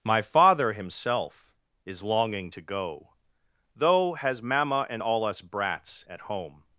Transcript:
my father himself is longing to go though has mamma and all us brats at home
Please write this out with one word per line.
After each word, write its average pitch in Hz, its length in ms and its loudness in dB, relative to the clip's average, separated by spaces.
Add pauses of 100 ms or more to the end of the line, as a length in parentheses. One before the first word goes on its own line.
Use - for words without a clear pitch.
my 110 200 2
father 151 500 6
himself 101 800 -4 (300)
is 92 160 -12
longing 104 480 0
to 90 120 -14
go 87 540 -8 (600)
though 175 380 4
has 131 280 -2
mamma 135 480 0
and 113 140 -6
all 113 220 0
us 104 180 -4
brats 95 640 -6
at - 180 -16
home 80 420 -10 (140)